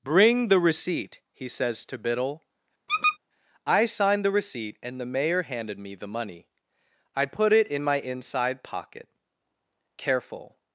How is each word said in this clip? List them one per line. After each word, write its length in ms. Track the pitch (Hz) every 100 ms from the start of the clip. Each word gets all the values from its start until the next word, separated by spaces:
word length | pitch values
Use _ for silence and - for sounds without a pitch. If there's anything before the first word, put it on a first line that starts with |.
"'Bring 440 | - 170 220 247 233
the 120 | 185
receipt,' 600 | 170 156 - 151 98 - _
he 160 | _ 127
says 380 | - 123 113
to 100 | -
Biddle. 460 | 123 113 120 131 156 _ _ _ _ - 1077 1077 1077 _ _ _ _ -
"I 180 | 180
signed 400 | 226 - 196 208
the 80 | 202
receipt 460 | 202 196 123 107 -
and 160 | 123 127
the 140 | 123
mayor 300 | 131 156 180
handed 360 | 160 123 107 101
me 180 | 101 95
the 120 | 101
money. 400 | 113 110 85 _ _ _ _ _ _ _
I 120 | - 139
put 260 | - 214
it 160 | 220 214
in 160 | 143
my 160 | 147 143
inside 640 | 127 127 - 131 123 131
pocket 480 | - 92 - - - _ _ _ _ _ _ _ _ -
careful. 600 | - 131 - 95 - _ _